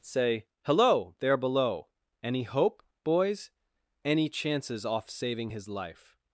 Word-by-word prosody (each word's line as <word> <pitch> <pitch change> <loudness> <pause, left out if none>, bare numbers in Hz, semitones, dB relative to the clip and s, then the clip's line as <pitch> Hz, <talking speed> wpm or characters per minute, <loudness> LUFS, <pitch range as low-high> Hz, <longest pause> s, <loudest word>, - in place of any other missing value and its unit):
Say, 115 -3 0 0.2
hello! - - +5
there 135 +1 +4
below 130 0 0 0.4
any 125 +2 -1
hope, 115 - +1 0.2
boys, 185 +6 +1 0.5
any 155 +1 +3
chances 140 -8 -3
off 110 0 -2
saving 115 -2 -4
his 105 -2 -10
life?" 95 -5 -10
125 Hz, 125 wpm, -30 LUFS, 110-145 Hz, 0.5 s, hello